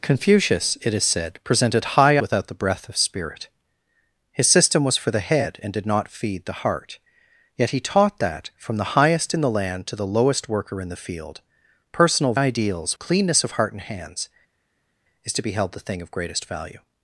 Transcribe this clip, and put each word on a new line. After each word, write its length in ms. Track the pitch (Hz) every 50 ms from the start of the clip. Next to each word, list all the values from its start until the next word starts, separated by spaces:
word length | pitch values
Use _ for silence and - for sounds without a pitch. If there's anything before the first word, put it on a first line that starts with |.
Confucius, 760 | - - 143 120 - 202 202 202 - - 104 85 - - - -
it 140 | - 117 107
is 80 | 101 -
said, 340 | - - 90 82 82 - - _
presented 500 | - 127 - 123 117 113 113 - - -
high 240 | 143 135 143 147 143
without 280 | - - - 101 - -
the 60 | 101
breath 360 | - 104 95 95 - - -
of 60 | 101
spirit; 520 | - - - - 98 85 76 - - - _ _ _ _ _ _ _ _ _ _ _ _ _ _ _ _ _
his 160 | _ - 131 -
system 360 | - 185 170 - - 160 143
was 140 | 131 - -
for 120 | - 117
the 160 | 107 107 -
head 320 | - 160 143 104 82 - -
and 100 | - 101
did 140 | 98 110 101
not 240 | 107 104 104 101 -
feed 340 | - - - 107 98 90 _
the 160 | - - -
heart; 380 | - 113 90 71 - - - _ _ _ _ _ _ _ _ _ _ _ _
yet 140 | - 123 -
he 100 | - 131
taught 380 | - - - 202 202 202 _
that, 320 | _ - 87 78 76 - - _
from 200 | _ - - 113
the 200 | 107 104 - -
highest 380 | 143 143 156 170 160 - - -
in 60 | 170
the 140 | 151 127 110
land 300 | 104 98 92 90 92 92
to 100 | - -
the 140 | 104 104 95
lowest 380 | 101 113 123 139 135 - -
worker 340 | - 110 104 95 - 101 95
in 60 | 95
the 80 | 87 90
field, 460 | - - - 90 82 78 76 76 - _ _ _ _ _ _ _ _ _ _
personal 420 | - - 170 165 - - 156 127 110
ideals, 640 | 135 139 135 117 120 110 101 92 85 80 - -
cleanness 460 | _ - - 170 196 202 180 156 - -
of 80 | -
heart 220 | - - 110 101 -
and 100 | 101 -
hands, 460 | - 113 92 82 80 85 - - - _ _ _ _ _ _ _ _ _ _ _ _ _ _ _ _ _ _ _
is 100 | - -
to 80 | -
be 120 | 107 110 95
held 180 | 107 98 90
the 80 | - 101
thing 240 | - - 101 90 85
of 80 | -
greatest 340 | - 92 87 82 82 - -
value. 360 | - - 78 80 82 - - _ _ _ _